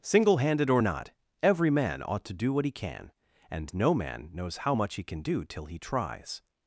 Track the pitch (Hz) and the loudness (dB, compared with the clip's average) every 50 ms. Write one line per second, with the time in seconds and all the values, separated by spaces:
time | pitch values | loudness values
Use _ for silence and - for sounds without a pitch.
0 | - - - 208 226 208 190 135 131 156 156 147 147 131 131 123 113 101 80 67 | -2 4 4 6 6 6 6 4 4 2 2 2 4 4 4 4 4 2 0 -2
1 | - - _ _ _ _ _ _ - 190 196 165 170 156 143 147 135 92 69 67 | -8 -12 _ _ _ _ _ _ 4 4 4 4 4 4 4 2 2 0 -2 -4
2 | - - 98 104 _ - 98 87 110 131 135 143 143 143 - - - 82 64 50 | -4 -4 -4 -4 _ -8 -6 -2 -2 0 0 0 -2 -2 -4 -6 -8 -8 -8 -10
3 | 50 - _ _ _ _ _ _ _ _ 78 80 78 73 - 90 107 147 175 131 | -14 -18 _ _ _ _ _ _ _ _ -6 -6 -6 -4 0 2 4 4 4 2
4 | 80 67 60 58 58 80 82 85 90 90 - - - 143 143 113 104 98 - - | -2 -4 -8 -10 -12 -10 -8 -6 -6 -6 -8 -4 -2 0 0 0 0 -2 -4 -10
5 | 90 - 90 78 78 - 180 107 76 - - - 76 76 85 82 - - - 127 | -8 -6 -8 -6 -4 -2 -4 -4 -4 -6 -10 -12 -10 -10 -10 -12 -8 -4 -2 -2
6 | 101 69 55 - - - - - _ _ _ _ _ | -2 -4 -8 -12 -12 -14 -14 -14 _ _ _ _ _